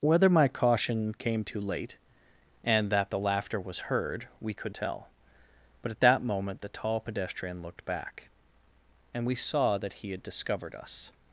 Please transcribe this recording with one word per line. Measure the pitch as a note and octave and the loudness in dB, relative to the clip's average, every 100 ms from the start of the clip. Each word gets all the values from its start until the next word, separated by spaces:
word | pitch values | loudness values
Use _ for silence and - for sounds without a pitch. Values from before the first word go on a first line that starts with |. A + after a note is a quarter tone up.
Whether | D3+ E3 F#3+ | 4 6 8
my | F3 C#3 | 8 6
caution | - B2 A#2 - A2+ G#2+ | 4 4 4 2 0 -2
came | G#2+ A#2 A2+ | -2 -2 -2
too | G#2 G#2 | -2 -4
late, | G2+ D#2+ G2 - _ _ _ _ _ _ | -4 -4 -6 -12 _ _ _ _ _ _
and | - A2 G#2 | 2 2 4
that | G2+ G2 | 0 2
the | G2+ | 0
laughter | G2+ G2 - G#2+ | 2 0 -2 -6
was | F2+ F2+ | -6 -8
heard, | - B2 D#2 F#2 - - | -2 -2 -2 -6 -10 -8
we | A2 | -8
could | G#2 G#2+ | -6 -8
tell; | G2 - G#1 - _ _ _ - _ _ _ | -6 -6 -6 -12 _ _ _ -20 _ _ _
but | A#2+ | -8
at | A2 | 6
that | B2 C3 | 6 6
moment | A#2+ G2 G2 F#2+ | 0 -2 -2 -6
the | G2+ | -10
tall | - A2 A2+ | -6 -2 -2
pedestrian | - G#2+ F#2 - F#2 F2+ | -2 -4 -4 -4 -6 -6
looked | E2+ - | -10 -10
back, | - F2 D2+ - - _ _ _ _ _ _ _ _ | -6 -6 -6 -14 -20 _ _ _ _ _ _ _ _
and | B2 | -4
we | A#2+ | -2
saw | B2+ - D3+ B2 G2+ | 0 0 2 2 2
that | G2 | -2
he | - G2+ | -6 -8
had | F#2+ | -6
discovered | G2 - - G2 E2 | -6 -6 -4 -4 -4
us. | G#1 - - - _ _ | -12 -10 -10 -10 _ _